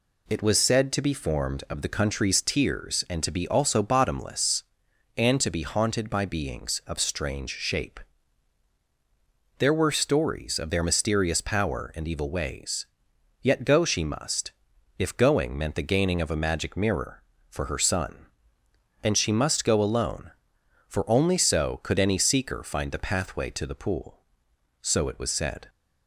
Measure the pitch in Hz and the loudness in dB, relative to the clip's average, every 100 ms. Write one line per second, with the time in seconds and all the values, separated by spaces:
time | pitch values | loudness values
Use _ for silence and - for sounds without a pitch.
0 | _ _ - 107 107 101 - 131 135 - | _ _ -6 0 4 4 6 4 4 0
1 | 139 139 85 76 67 69 - 76 - - | 0 0 0 0 0 -4 -6 -6 -4 0
2 | 104 - 101 - - 147 113 57 - - | 0 2 2 2 2 2 2 0 -4 -6
3 | - 85 78 78 87 120 143 110 101 131 | -4 -4 -2 -4 0 0 2 0 2 2
4 | 131 69 - - - - _ _ _ _ | 2 -2 -6 -4 -2 -2 _ _ _ _
5 | _ - 117 135 110 85 73 104 113 113 | _ 0 2 2 0 -2 -4 0 0 -2
6 | 110 101 98 82 76 - - - - 85 | -4 -4 -2 -4 -6 -8 -8 -8 -6 -4
7 | - - 71 69 65 - - 82 - - | -4 -2 -4 -4 -8 -6 -4 -4 -6 -14
8 | - _ _ _ _ _ _ _ _ _ | -20 _ _ _ _ _ _ _ _ _
9 | _ _ _ _ _ _ 131 160 156 - | _ _ _ _ _ _ 2 4 2 2
10 | - 143 151 - - - 78 85 85 - | 2 2 2 -4 -6 -6 -2 0 2 2
11 | - 104 90 80 - 104 95 62 - 80 | 2 2 2 0 -2 0 0 -2 -6 -6
12 | 80 78 71 87 73 - - - - _ | -4 -4 -2 -2 -4 -6 -8 -8 -8 _
13 | _ _ _ _ 127 131 123 147 170 - | _ _ _ _ 0 2 4 4 4 0
14 | 78 - - - - _ _ _ _ - | -2 -4 -6 -6 -6 _ _ _ _ -4
15 | 92 - 123 143 62 67 78 76 73 98 | -4 4 4 4 0 -2 -2 -2 0 2
16 | 95 87 80 80 78 80 78 - 110 82 | 2 2 0 0 0 -2 -4 -2 0 0
17 | - - _ _ _ - 71 71 - 92 | -4 -12 _ _ _ -8 -6 0 0 0
18 | 69 69 - _ _ _ _ _ _ _ | -2 -8 -20 _ _ _ _ _ _ _
19 | 110 104 - 110 147 - - 110 104 117 | 0 2 2 2 2 2 4 4 4 2
20 | 98 - - _ _ _ _ _ _ - | -2 -6 -14 _ _ _ _ _ _ -4
21 | 95 117 170 185 - 87 67 65 - 95 | 4 4 4 2 2 2 0 -4 -2 2
22 | 98 95 - 135 - 57 - 76 71 - | 2 2 2 0 -2 -8 -4 -4 -4 -6
23 | - 95 - - 64 - 69 69 - 80 | -4 -4 -4 -6 -6 -6 -8 -6 -4 -4
24 | - _ _ _ _ _ _ _ - 95 | -6 _ _ _ _ _ _ _ -2 0
25 | 69 - 65 - 76 - - _ _ _ | 0 -4 -4 -2 -4 -6 -16 _ _ _